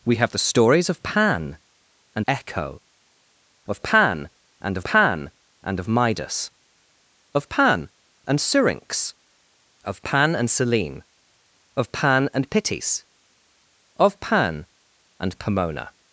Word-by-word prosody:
We 120 0 +2
have 120 0 +1
the - - -7
stories 145 +10 +5
of 180 - -4
Pan 85 - +1 0.6
and - - -2
Echo, - - -4 0.8
of - - -7
Pan 70 -2 +4 0.3
and 95 -1 -5
of 95 - -7
Pan 70 -2 +3 0.3
and 95 -1 -5
of 95 - -8
Midas, 115 0 0 0.8
of - - -1
Pan - - +3 0.4
and 140 +2 +1
Syrinx, 280 -1 +1 0.7
of - - -8
Pan 150 +4 +2
and 120 0 -1
Selene, 115 - 0 0.7
of - - -2
Pan 135 +1 +3
and 135 0 -2
Pitys, 215 -1 -1 0.9
of 200 0 +4
Pan 80 - 0 0.5
and 90 0 -5
Pomona. 90 -7 -3
120 Hz, 120 wpm, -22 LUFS, 95-145 Hz, 0.9 s, stories